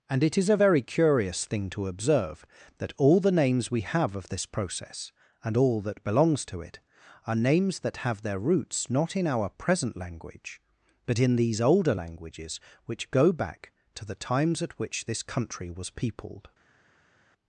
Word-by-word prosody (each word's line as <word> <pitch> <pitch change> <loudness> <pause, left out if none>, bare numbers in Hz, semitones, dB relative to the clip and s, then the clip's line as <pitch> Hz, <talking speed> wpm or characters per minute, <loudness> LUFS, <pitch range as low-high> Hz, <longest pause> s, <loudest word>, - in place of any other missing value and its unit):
And 135 +1 +1
it 160 +5 +2
is 195 +1 +3
a 215 - +6
very 195 -7 +6
curious 125 - +2
thing 100 -4 -5
to 100 0 -5
observe 110 - -1 0.3
that - - -7
all 150 +8 +6
the 200 +1 +4
names 125 - +2
we 120 -2 0
have 165 -11 -1
of 95 -3 -9
this 95 -4 -5
process, - - -7 0.3
and 115 0 -3
all 125 -4 +3
that 105 -1 -8
belongs 145 +6 +3
to 90 - -10
it, 85 - -16 0.5
are 110 - -1
names 155 +11 +2
that - - -6
have 115 -4 -3
their 100 -3 -4
roots 165 - 0
not 150 +9 0
in 185 -3 0
our 115 -9 -1
present 135 - -1
language, 85 -2 -13 0.4
but 120 -2 -1
in 125 -1 +4
these 115 -2 +1
older 150 - +4
languages 80 -3 -10 0.3
which - - -8
go - - +6
back - - -8 0.2
to - - -11
the 100 -2 -9
times 150 - 0
at 170 - -7
which 110 - -5
this 115 -2 -4
country 110 -8 -6
was 90 +1 -9
peopled. 115 -5 -9
120 Hz, 180 wpm, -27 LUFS, 100-155 Hz, 0.5 s, a